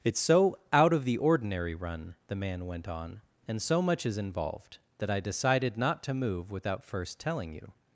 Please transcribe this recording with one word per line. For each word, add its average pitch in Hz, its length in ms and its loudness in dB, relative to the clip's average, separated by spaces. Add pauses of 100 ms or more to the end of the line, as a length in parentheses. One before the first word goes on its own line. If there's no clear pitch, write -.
"It's 117 160 0
so 180 380 6 (160)
out 160 200 8
of 143 120 0
the 123 120 2
ordinary 101 580 0
run," 85 400 -8 (120)
the 104 80 -4
man 92 300 -4
went 87 220 -8
on, 87 340 -8 (260)
"and 110 140 -4
so 165 200 0
much 175 240 0
is 107 120 -2
involved 90 640 -6 (180)
that 101 120 -4
I 101 100 0
decided 123 580 0
not 143 260 -2
to 135 100 -6
move 101 360 -2
without 98 340 -4
first - 360 -6
telling 120 340 -6
you. - 180 -14 (240)